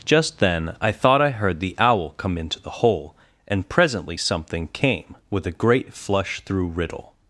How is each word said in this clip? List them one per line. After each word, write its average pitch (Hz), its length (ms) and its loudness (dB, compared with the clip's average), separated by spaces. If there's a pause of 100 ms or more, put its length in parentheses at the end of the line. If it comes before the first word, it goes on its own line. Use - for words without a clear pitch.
Just 156 360 2
then, 82 420 0
I 110 100 2
thought 135 300 4
I 147 80 2
heard 101 300 -2
the 92 180 -4
owl 107 320 2
come 90 280 -4
into 82 220 -6
the - 100 -14
hole; 85 460 0 (300)
and 98 220 -2
presently 101 500 0
something 85 520 -4
came, - 480 -2 (140)
with 95 160 -2
a 85 60 -2
great 120 420 0
flush - 480 -2
through 92 260 -2
riddle. 82 480 -6 (140)